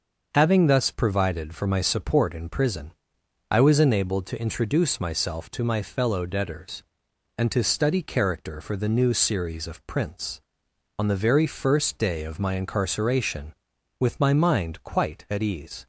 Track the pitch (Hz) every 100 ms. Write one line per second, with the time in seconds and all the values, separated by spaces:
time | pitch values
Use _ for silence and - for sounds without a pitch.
0 | _ _ _ 143 160 190 165 135 - -
1 | 113 98 95 85 80 82 101 95 90 110
2 | - 151 101 80 82 - 135 85 73 _
3 | _ _ _ _ _ 110 143 147 151 104
4 | 92 95 95 113 113 - 110 151 165 -
5 | 87 78 - 82 - - 120 113 98 -
6 | 123 95 90 98 95 78 - - _ _
7 | _ _ _ - 117 127 110 - 151 185
8 | - - 98 82 - 78 - 101 104 117
9 | 127 110 - 101 85 82 80 82 - 143
10 | 98 - - - _ _ _ _ _ -
11 | 104 98 110 143 160 - 135 147 - -
12 | 104 82 78 80 95 95 92 104 95 -
13 | 110 131 - - 76 - _ _ _ _
14 | 120 - 139 147 170 123 82 82 - -
15 | 110 - - 104 107 82 80 -